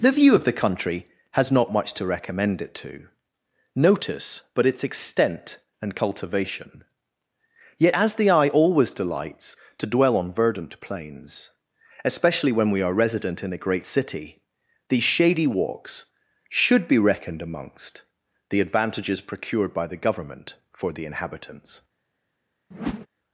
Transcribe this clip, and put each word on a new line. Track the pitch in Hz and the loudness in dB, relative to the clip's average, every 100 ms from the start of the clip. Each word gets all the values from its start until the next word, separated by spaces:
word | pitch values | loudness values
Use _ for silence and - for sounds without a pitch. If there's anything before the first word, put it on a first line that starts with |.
The | 247 285 | 4 6
view | 285 | 6
of | 226 - | 6 2
the | - | 0
country | 107 90 90 87 - _ _ | 0 0 -4 -6 -8 _ _
has | - 123 | 0 4
not | 135 117 | 4 4
much | 107 - - | 0 -2 -6
to | 92 | -4
recommend | 87 - 92 101 90 | -4 -4 -2 0 -2
it | 76 - | -6 -10
to | 69 71 - _ _ _ _ _ _ 131 | -12 -16 -20 _ _ _ _ _ _ 2
notice | 165 208 - 73 - - _ | 4 4 0 -6 -6 -6 _
but | - 123 | 0 0
its | 127 | 0
extent | 139 - - - 131 82 - - _ _ | -2 0 0 0 0 -2 -8 -10 _ _
and | 104 | -8
cultivation: | - 104 98 90 98 95 - - - _ _ _ _ _ _ _ _ _ _ | -2 -4 -4 -4 -4 -4 -8 -12 -20 _ _ _ _ _ _ _ _ _ _
yet | 170 | 2
as | 170 214 | 4 0
the | - 202 | 2 4
eye | 170 143 | 6 4
always | 151 165 165 117 | 4 4 4 2
delights | - 90 73 78 - - - - - | 0 -4 -4 -8 -8 -10 -10 -18 -10
to | 110 | -2
dwell | 120 135 | 2 4
on | 107 87 | 2 -2
verdant | 90 117 98 80 - | 0 0 0 -10 -16
plains, | - 95 76 69 69 - - _ _ _ _ - | -12 -12 -12 -16 -10 -10 -10 _ _ _ _ -4
especially | 127 - 170 170 143 | -2 2 0 2 0
when | 113 107 | 2 2
we | 98 | 2
are | 92 95 | 0 2
resident | 113 110 92 87 | 2 0 -4 -6
in | 95 | -8
a | 87 | -6
great | 95 92 | -2 -2
city, | - 139 - 78 78 _ _ _ _ _ _ | 0 0 -2 -8 -12 _ _ _ _ _ _
these | 127 | 0
shady | - - 170 170 151 | 2 4 4 4 2
walks | 98 78 - - - - _ _ _ _ | 0 -2 -6 -8 -10 -10 _ _ _ _
should | - - 247 170 | -2 2 2 4
be | 123 | 4
reckoned | 101 98 - 82 | 4 0 -4 -10
amongst | 85 80 67 - - - _ _ _ _ _ | -10 -10 -12 -12 -12 -12 _ _ _ _ _
the | 101 | -2
advantages | 90 110 110 107 98 95 | 0 0 -2 -4 -4 -6
procured | - 98 - 113 92 | -6 -12 -4 -2 -2
by | 85 85 | -2 -6
the | 87 | -2
Government | 113 101 73 67 - - _ | -4 -4 -10 -14 -16 -18 _
for | - 92 | -8 -6
the | 78 | -6
inhabitants. | 78 76 87 78 - 71 - - _ _ _ _ _ _ _ _ _ - - - - _ _ | -10 -8 -10 -10 -14 -14 -16 -16 _ _ _ _ _ _ _ _ _ -8 -8 -8 -14 _ _